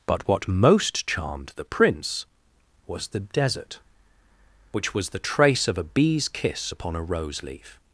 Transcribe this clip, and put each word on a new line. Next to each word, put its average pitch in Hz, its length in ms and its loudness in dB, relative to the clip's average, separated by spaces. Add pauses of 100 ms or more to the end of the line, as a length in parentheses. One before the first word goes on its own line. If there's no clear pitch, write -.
But 85 220 0
what 98 200 2
most 120 600 4
charmed 71 480 -6
the - 80 -10
Prince - 640 0 (640)
was 87 220 -8
the 107 100 -4
desert, - 600 -2 (920)
which - 220 -4
was 101 160 -2
the - 100 -8
trace - 480 4
of 92 100 0
a 90 60 -2
bee's 151 460 2
kiss - 420 -4
upon 82 260 -6
a 82 60 -4
rose 82 420 -4
leaf. 67 360 -14 (140)